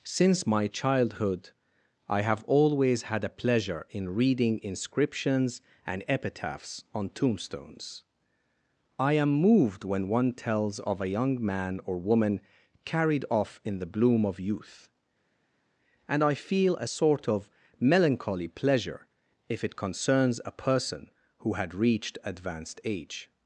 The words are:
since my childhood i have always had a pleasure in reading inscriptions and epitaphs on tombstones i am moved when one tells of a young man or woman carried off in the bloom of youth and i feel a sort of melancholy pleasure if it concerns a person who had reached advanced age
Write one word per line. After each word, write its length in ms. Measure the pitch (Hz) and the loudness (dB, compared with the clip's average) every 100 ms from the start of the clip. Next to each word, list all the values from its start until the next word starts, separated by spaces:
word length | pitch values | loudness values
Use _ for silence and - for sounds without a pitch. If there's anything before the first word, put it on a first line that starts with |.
since 440 | - - 185 180 - | -10 2 4 4 2
my 200 | 107 104 | 0 0
childhood 840 | - 135 135 117 - 104 90 - _ _ _ _ _ - | -2 0 2 0 0 -2 -2 -8 _ _ _ _ _ -4
i 120 | 101 | -2
have 220 | 107 107 | 0 -2
always 580 | - 139 151 143 131 120 | 2 4 4 4 2 2
had 200 | - 110 | -2 -4
a 60 | 98 | -4
pleasure 560 | - 123 120 95 80 - | -2 2 2 0 -6 -6
in 180 | 101 92 | -6 -4
reading 500 | 95 131 127 117 110 | 0 2 2 2 0
inscriptions 1000 | 104 92 - - 147 - 143 135 127 - _ _ | -4 -8 -6 -2 -2 -2 -2 0 0 -4 _ _
and 180 | - 92 - | -8 -6 -2
epitaphs 760 | 135 104 - 80 71 - - _ | -4 -4 -6 -8 -8 -12 -16 _
on 180 | 110 98 | -6 -6
tombstones 920 | - 135 101 - 71 73 82 - - _ _ _ _ _ _ _ _ _ - | -2 -2 -2 -8 -12 -14 -18 -18 -18 _ _ _ _ _ _ _ _ _ -2
i 160 | 135 | 2
am 160 | 151 147 | 4 4
moved 540 | 143 185 226 120 95 | 4 6 6 6 0
when 240 | 95 98 95 | -2 -2 2
one 260 | 113 127 | 2 2
tells 460 | 123 117 107 107 101 | 0 -2 0 0 -2
of 220 | 104 95 | -4 -2
a 80 | 95 | -2
young 360 | 101 131 127 | 0 0 0
man 360 | 107 95 92 92 | -2 -2 -4 -6
or 140 | - 90 | -4 -4
woman 420 | 92 113 107 98 _ _ _ _ | 2 2 4 0 _ _ _ _
carried 420 | - 165 160 147 - | -6 -2 0 0 0
off 320 | 113 101 - | 0 -2 -6
in 140 | 110 95 | -6 -6
the 80 | |
bloom 400 | 87 101 123 117 | -4 2 4 4
of 140 | 104 90 | 2 -2
youth 500 | 92 107 - - - _ _ _ _ _ _ _ _ _ _ _ - | -4 -6 -8 -20 -20 _ _ _ _ _ _ _ _ _ _ _ -4
and 160 | 147 | 2
i 100 | 147 | 2
feel 440 | 139 - 190 185 175 | 0 -2 2 2 0
a 100 | 117 | -6
sort 420 | - 160 143 - | 0 2 2 0
of 220 | 107 98 _ _ _ | -2 -4 _ _ _
melancholy 680 | 123 180 165 120 - 95 85 | 4 4 4 0 -2 -4 -6
pleasure 640 | - 135 135 90 - - _ _ _ _ | -2 0 0 -2 -12 -18 _ _ _ _
if 160 | 113 | -6
it 100 | 107 | -6
concerns 680 | - 98 87 - 135 131 117 | -6 -6 -2 2 4 2 0
a 80 | - | -8
person 580 | - - 131 - 73 - _ _ _ | -6 -2 0 -2 -10 -14 _ _ _
who 160 | 113 | -4
had 200 | 98 90 | -4 -4
reached 440 | 90 120 110 - - | 0 2 2 -4 -10
advanced 580 | 101 90 92 80 78 - | -10 -8 -8 -8 -12 -10
age 480 | 117 98 73 - - _ | -6 -6 -8 -16 -16 _